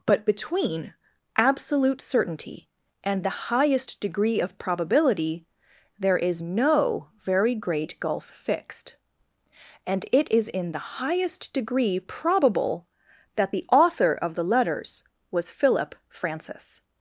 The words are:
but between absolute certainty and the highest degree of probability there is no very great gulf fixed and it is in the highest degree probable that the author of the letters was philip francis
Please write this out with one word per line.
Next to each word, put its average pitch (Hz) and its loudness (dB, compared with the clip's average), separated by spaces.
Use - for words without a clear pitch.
but 214 4
between 208 -2
absolute 269 2
certainty - -4
and 196 -2
the 190 -6
highest 269 0
degree 208 0
of 175 -4
probability 175 0
there 190 2
is 175 0
no 190 0
very 202 2
great 165 -4
gulf - -4
fixed - -6
and 190 0
it 294 4
is 226 2
in 175 -4
the 156 -8
highest 359 -4
degree 233 0
probable 220 0
that 196 0
the 196 -4
author 262 4
of 165 -2
the 170 -2
letters 196 0
was 170 -2
philip - 2
francis - -8